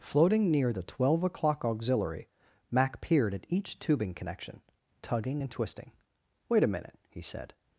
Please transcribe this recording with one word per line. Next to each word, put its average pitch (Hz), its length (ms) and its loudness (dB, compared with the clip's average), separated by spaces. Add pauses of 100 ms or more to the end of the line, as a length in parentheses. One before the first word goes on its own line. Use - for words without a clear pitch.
Floating 190 500 4
near 131 220 2
the 95 100 -4
twelve 151 400 2
o'clock 160 400 0
auxiliary, 113 640 -2 (420)
Mac 131 300 0
peered 120 340 2
at 98 140 -8
each - 320 -4
tubing 110 340 0
connection, - 480 -10 (400)
tugging 127 400 -2
and 131 120 -6
twisting. - 400 -6 (560)
"Wait 214 160 4
a 117 40 4
minute," - 300 -4 (120)
he 85 120 -12
said. - 320 -10 (240)